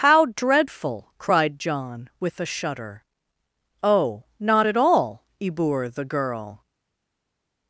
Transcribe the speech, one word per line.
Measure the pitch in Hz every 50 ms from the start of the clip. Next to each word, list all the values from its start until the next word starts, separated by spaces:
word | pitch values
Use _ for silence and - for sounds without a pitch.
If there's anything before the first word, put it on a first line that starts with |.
"How | - 285 311 320 320
dreadful!" | 254 208 - 247 254 269 302 302 - - - - 143 117 101 - _ _ _
cried | - - 190 165 156 156 147 143
John, | - 165 151 139 131 123 120 117 123 - _ _
with | 185 175 _ -
a | 175
shudder. | - - - - 156 135 - 113 107 101 - _ _ _ _ _ _ _ _ _ _ _ _ _ _ _ _ -
"Oh, | 208 208 196 156 120 104 107 - _ _ _
not | 208 220 220 220 220
at | 214 208
all!" | 233 262 330 359 196 135 110 101 - _ _ _ _
ibur | 202 185 160 165 170 151 143 135 127 120
the | 117 - 139
girl. | 131 - 143 135 127 120 113 107 104 101 107 _ _ _ _ _ _ _ _ _ _ _ _ _ _ _ _ _ _ _ _ _